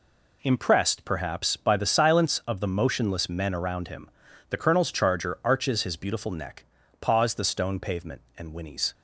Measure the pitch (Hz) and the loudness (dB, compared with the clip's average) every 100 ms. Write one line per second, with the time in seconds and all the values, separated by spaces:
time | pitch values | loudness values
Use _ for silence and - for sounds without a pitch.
0 | _ _ _ _ 135 127 - 175 90 - | _ _ _ _ 0 0 4 4 4 -4
1 | - 85 87 82 - - - 104 101 - | -4 -2 -2 -2 -4 -2 2 2 2 4
2 | 156 170 165 - - 98 98 95 123 - | 4 4 2 -2 -4 -4 -2 2 0 0
3 | 110 92 - 87 98 90 90 90 87 - | -2 -2 -4 -2 -2 -2 -4 -4 -6 -10
4 | - _ - - _ - 160 175 170 - | -14 _ -20 -20 _ -2 2 4 2 2
5 | 98 92 90 - 120 127 - 110 92 82 | 2 2 -2 -4 0 0 0 -2 -4 -6
6 | 98 107 107 85 73 - _ _ _ _ | -4 -4 -4 -6 -8 -14 _ _ _ _
7 | - 113 117 - 98 - 95 95 - 87 | 0 2 2 0 -4 -2 -2 -2 -4 -6
8 | 87 67 _ - 82 80 80 67 - - | -8 -14 _ -14 -12 -10 -10 -6 -8 -6